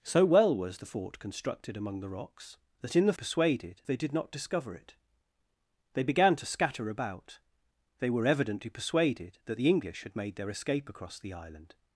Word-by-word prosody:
So 175 +3 +6
well 195 +4 +7
was 90 0 -6
the - - -13
fort - - -9
constructed - - -7
among 100 -2 -6
the 95 0 -9
rocks, 95 - -12 0.2
that 125 - -7
in 175 +3 +7
the 210 - +5
persuaded 145 - 0
they 135 - -1
did 155 +1 -4
not 160 0 -3
discover 150 +4 -4
it. - - -19 1.0
They 130 - 0
began 180 +5 +6
to - - -10
scatter 135 -9 -1
about; 110 - -8 0.6
they 125 - 0
were 120 0 +1
evidently 130 -7 +1
persuaded 135 - 0
that 115 -1 -5
the 140 +7 +4
English 180 -2 +1
had - - -14
made 105 -1 -6
their 100 0 -7
escape 140 +6 -3
across 90 -1 -13
the 100 -3 -11
island. 80 -1 -16
125 Hz, 185 wpm, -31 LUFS, 100-160 Hz, 1.0 s, well